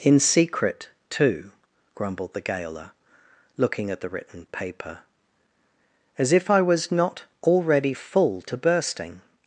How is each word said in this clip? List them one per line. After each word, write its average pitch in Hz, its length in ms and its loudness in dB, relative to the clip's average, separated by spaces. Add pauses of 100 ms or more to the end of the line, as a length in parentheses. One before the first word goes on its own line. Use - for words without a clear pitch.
"In 143 160 6
secret, - 680 0 (220)
too," 98 400 0 (420)
grumbled 95 380 -8
the 104 80 -8
gaoler, 85 520 -8 (680)
looking 110 320 -2
at 95 100 -6
the 92 80 -10
written 87 380 -12
paper. 87 540 -12 (1160)
"As 135 140 2
if 180 180 4
I 196 120 6
was 175 280 0
not 170 340 -2 (200)
already 160 480 2
full 123 520 0
to - 140 -8
bursting!" 127 680 -4 (240)